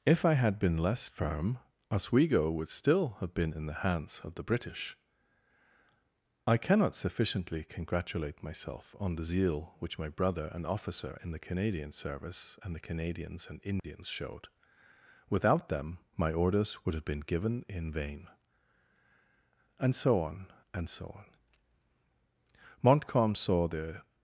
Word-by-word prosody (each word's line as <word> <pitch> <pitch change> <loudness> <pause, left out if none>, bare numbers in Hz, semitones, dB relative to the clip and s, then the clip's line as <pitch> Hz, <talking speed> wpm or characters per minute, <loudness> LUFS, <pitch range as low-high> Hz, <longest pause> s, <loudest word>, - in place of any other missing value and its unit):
If 160 +5 +7
I 165 - +8
had 115 -8 +4
been 90 -6 +3
less 105 +9 +1
firm, 85 +11 -2 0.3
Oswego 110 - +5
would 80 -1 -3
still 150 - +3
have 90 -1 -6
been 80 -2 +1
in 75 0 -6
the 75 +1 -6
hands 90 -5 -1
of - - -10
the - - -8
British. - - -3 1.5
I 115 - +7
cannot 195 - +5
sufficiently 90 -8 -1
congratulate 85 -3 -4
myself - - -10
on 90 -4 -2
the 80 - -5
zeal 85 -1 0
which - - -7
my 80 -1 -4
brother 80 -1 0
an 85 0 -6
officer 95 +4 -4
in 85 - -7
the 80 - -10
Canadian 90 -5 -2
service 70 -2 -6
and 85 -4 -7
the 80 - -12
Canadians 85 0 -5
and - - -12
Indians 100 -1 -5
showed. - - -6 0.8
Without - - +4
them 75 +5 -4 0.2
my 80 - +2
orders 90 +6 +2
would - - 0
have 80 - -6
been 75 +1 -5
given 110 +8 0
in 85 -5 -6
vain.' 75 -2 -6 1.5
And 130 0 +3
so 125 -9 +5
on, 85 +4 -7 0.2
and 85 -2 -4
so - - -8
on. - - -16 1.6
Montcalm 120 -5 +6
saw 85 -3 +4
the 80 0 -6
90 Hz, 145 wpm, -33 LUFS, 80-105 Hz, 1.6 s, I